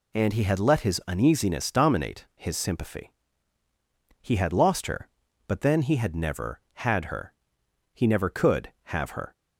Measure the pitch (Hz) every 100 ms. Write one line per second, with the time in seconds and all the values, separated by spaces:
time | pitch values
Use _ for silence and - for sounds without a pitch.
0 | _ 110 107 113 101 98 110 151 104 87
1 | - 90 139 156 101 73 - 123 156 101
2 | 58 - - _ - 80 - 85 - -
3 | - _ _ _ _ _ _ _ _ _
4 | _ _ - 107 82 90 175 - - -
5 | - _ _ _ - 98 139 160 135 143
6 | 107 82 80 69 57 - _ - 123 101
7 | 80 50 - _ _ _ _ _ _ _
8 | 117 107 95 - 160 73 - _ - 85
9 | 67 - 50 _ _